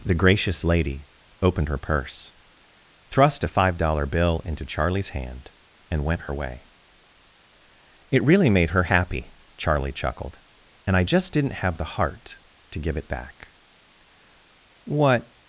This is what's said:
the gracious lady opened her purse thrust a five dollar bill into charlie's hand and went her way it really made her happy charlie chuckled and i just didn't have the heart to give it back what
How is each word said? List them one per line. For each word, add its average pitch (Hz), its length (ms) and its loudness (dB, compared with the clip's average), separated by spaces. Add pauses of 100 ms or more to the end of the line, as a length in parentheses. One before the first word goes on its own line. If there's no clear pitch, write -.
the 95 120 0
gracious 95 480 2
lady 73 420 0 (380)
opened 82 260 2
her 71 100 -4
purse - 540 -4 (800)
thrust 143 340 2
a 80 60 -2
five 92 280 2
dollar 78 280 0
bill 85 400 0
into 73 200 -6
charlie's 90 440 -2
hand 64 420 -10 (400)
and 76 140 0
went 82 240 -2
her 71 80 -6
way 67 320 -8 (1400)
it 131 120 2
really 160 280 6
made 85 220 4
her 92 120 2
happy 87 480 -2 (240)
charlie 69 380 -2
chuckled - 440 -8 (480)
and 95 120 2
i 92 60 4
just 175 280 0
didn't 139 320 -2
have 90 140 -4
the 82 180 -8
heart - 440 -6 (320)
to 80 100 -8
give 76 160 -4
it 73 100 -8
back - 440 -12 (1300)
what 139 480 0 (180)